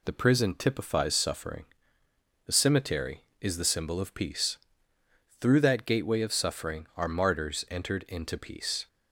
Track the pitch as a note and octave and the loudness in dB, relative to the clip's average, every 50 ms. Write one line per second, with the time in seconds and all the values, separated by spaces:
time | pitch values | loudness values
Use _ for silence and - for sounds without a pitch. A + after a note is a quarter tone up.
0 | _ - - - - B2 B2+ A#2 A#2 F#2+ F2 _ - - - - - - - D2+ | _ -8 -6 2 4 4 4 6 2 0 -2 _ -2 -2 0 -2 -6 -2 0 0
1 | C#2+ D#2 - - - - - - - D#2+ D2+ D2 D2+ _ _ _ _ _ _ _ | 0 2 0 0 0 -2 -4 -6 -8 -10 -10 -10 -12 _ _ _ _ _ _ _
2 | _ _ _ _ _ _ _ _ _ - - - - C#3 D3 C3+ C3+ - D#2 C#2+ | _ _ _ _ _ _ _ _ _ 0 0 4 4 6 4 4 2 0 -4 -4
3 | B1+ C2 - - _ _ _ _ - G2+ E2+ E2+ F2 - - F2 E2 D2+ E2+ F2+ | -4 -6 -8 -12 _ _ _ _ -4 -4 -2 0 -2 -2 -2 -2 -4 -4 -4 -4
4 | F#2+ - _ - G2 - - - - - - _ _ _ _ _ _ _ _ _ | -4 -6 _ -6 -6 -4 -2 -2 -4 -4 -4 _ _ _ _ _ _ _ _ _
5 | _ _ _ _ _ _ _ _ - A#2+ C3+ D3+ C#3+ C3+ C3 A2 - - A2+ A2+ | _ _ _ _ _ _ _ _ 4 4 6 6 6 6 4 2 2 0 0 0
6 | - G#2+ A2+ A2+ A2 G#2+ - - - F2 - - - E2 D#2+ D#2+ D#2+ _ _ - | 2 0 0 0 0 0 0 0 0 -2 -4 -4 -6 -6 -6 -6 -10 _ _ -4
7 | E2+ E2 E2 E2 F#2 F#2+ F2 D#2+ D#2 D2+ D2+ - - _ F2+ F2+ F2+ - G2 F#2 | -4 -2 2 2 4 4 4 2 -2 -4 -4 -8 -8 _ -6 -6 -4 -2 -4 -4
8 | - - F#2 E2+ D#2+ - - - - - - - - - - - - _ _ _ | -4 -6 -8 -8 -6 -6 -6 -8 -8 -14 -14 -8 -6 -6 -6 -6 -6 _ _ _
9 | _ _ | _ _